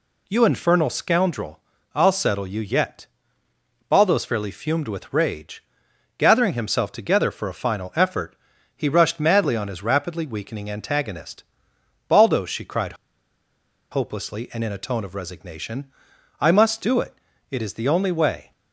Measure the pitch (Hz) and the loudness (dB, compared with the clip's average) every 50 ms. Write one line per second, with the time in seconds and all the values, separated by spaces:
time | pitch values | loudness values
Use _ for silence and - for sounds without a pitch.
0 | _ _ _ _ _ _ 190 233 240 185 131 - - 170 175 180 156 123 - - | _ _ _ _ _ _ 2 4 4 4 4 2 2 2 4 4 2 0 -2 -6
1 | - - 170 175 185 185 139 - 92 76 78 _ _ _ _ _ _ _ _ 131 | -2 0 2 2 2 0 -2 -4 -8 -8 -10 _ _ _ _ _ _ _ _ 4
2 | 165 190 185 - - 120 101 101 98 92 98 110 110 95 - 151 143 - _ - | 4 4 4 2 0 0 0 0 -4 -4 -4 -6 -4 0 0 0 0 -2 _ -20
3 | - _ _ _ _ _ _ _ _ _ _ _ _ _ _ _ _ _ 151 185 | -20 _ _ _ _ _ _ _ _ _ _ _ _ _ _ _ _ _ 4 4
4 | 208 185 160 120 - - 127 110 104 101 92 - - 151 160 165 147 117 101 95 | 6 4 2 0 0 -2 -4 -2 -2 -4 -8 -6 -4 -4 -4 -2 -2 -4 -6 -8
5 | - - - 151 165 131 87 - - - - - _ _ _ _ _ _ _ _ | -8 -4 -2 0 0 0 -2 -6 -10 -16 -18 -20 _ _ _ _ _ _ _ _
6 | _ _ _ - 143 170 220 240 247 202 135 120 110 101 - 127 107 - - - | _ _ _ 2 4 4 4 4 2 0 0 -2 -4 -2 -2 -2 -2 -2 -6 -10
7 | 101 131 185 208 165 107 - - 110 95 87 - - 123 110 98 92 92 - 156 | -2 0 0 2 2 0 -2 -4 -8 -8 -6 -4 -2 -2 -2 -2 -6 -6 0 0
8 | 185 185 - 104 85 - _ _ _ _ _ _ _ _ _ _ 151 143 135 170 | 0 2 2 -6 -6 -6 _ _ _ _ _ _ _ _ _ _ -4 2 4 4
9 | 165 151 - - 151 156 185 202 180 139 120 110 104 98 95 85 104 110 127 143 | 4 2 0 -2 0 2 2 2 2 2 -2 -2 -2 -4 -8 -6 -2 0 0 0
10 | - 180 151 165 160 139 113 107 101 - 113 104 101 104 104 107 - - 147 147 | 0 -2 -6 -6 -6 -6 -6 -8 -8 -8 -10 -8 -6 -6 -8 -8 -6 -4 -4 -4
11 | 139 107 90 82 - - - - _ _ _ _ _ _ _ _ _ _ _ _ | -2 -4 -10 -10 -12 -16 -18 -20 _ _ _ _ _ _ _ _ _ _ _ _
12 | _ _ 160 190 226 208 160 110 92 - - - 101 - - 117 101 90 - - | _ _ 6 6 8 6 4 0 0 -4 -8 -10 -10 -6 -4 -4 -4 -4 -8 -14
13 | _ _ _ _ _ _ _ _ _ _ _ _ _ _ _ _ _ _ - 143 | _ _ _ _ _ _ _ _ _ _ _ _ _ _ _ _ _ _ -4 -4
14 | 120 - - 98 - - - 107 123 - - 113 113 107 101 98 - - 127 113 | -4 -4 -6 -10 -10 -8 -10 -10 -10 -8 -6 -6 -4 -4 -6 -8 -6 -4 -4 -4
15 | 104 95 95 98 92 - 90 - - 90 80 80 - - 113 131 143 _ _ _ | -4 -6 -8 -8 -8 -8 -12 -14 -14 -14 -12 -12 -10 -8 -8 -10 -10 _ _ _
16 | _ _ _ _ _ _ _ _ 139 160 185 196 220 220 - - - 226 262 220 | _ _ _ _ _ _ _ _ 2 4 6 6 4 4 2 -4 -2 0 0 0
17 | 107 - _ _ _ _ _ _ _ _ 135 120 113 101 - - 113 131 160 185 | -2 -4 _ _ _ _ _ _ _ _ -6 -4 -4 -6 -6 -2 0 0 0 2
18 | 196 190 175 160 160 127 87 73 - _ _ _ _ _ | 0 -2 0 0 0 0 0 -4 -12 _ _ _ _ _